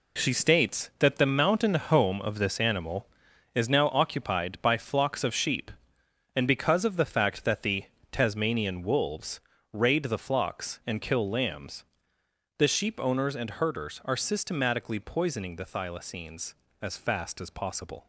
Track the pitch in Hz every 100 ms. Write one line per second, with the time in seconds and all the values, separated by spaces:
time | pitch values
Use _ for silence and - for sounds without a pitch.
0 | _ - - 120 - 165 113 - - _
1 | 143 - 139 139 160 214 220 165 - 156
2 | 98 98 101 104 98 - 113 98 80 92
3 | - _ _ _ _ 127 113 139 147 135
4 | 165 139 - 90 87 - 117 117 - 139
5 | 139 - 127 - - 131 - - _ _
6 | _ _ _ 131 127 131 - 175 214 180
7 | 151 123 101 - - 104 107 98 - _
8 | _ - 120 101 107 117 101 90 90 139
9 | 76 78 - - _ _ _ 104 120 151
10 | 135 107 - 131 90 - - - - 107
11 | - 131 101 113 120 73 69 - _ _
12 | _ _ _ _ _ - 143 - 208 -
13 | 131 127 139 135 113 - 165 113 76 -
14 | - 127 - 208 - 165 127 117 - 107
15 | - 160 180 120 92 87 92 104 92 87
16 | - 90 82 80 - - _ _ 98 -
17 | - 101 85 - 90 - 95 - 92 -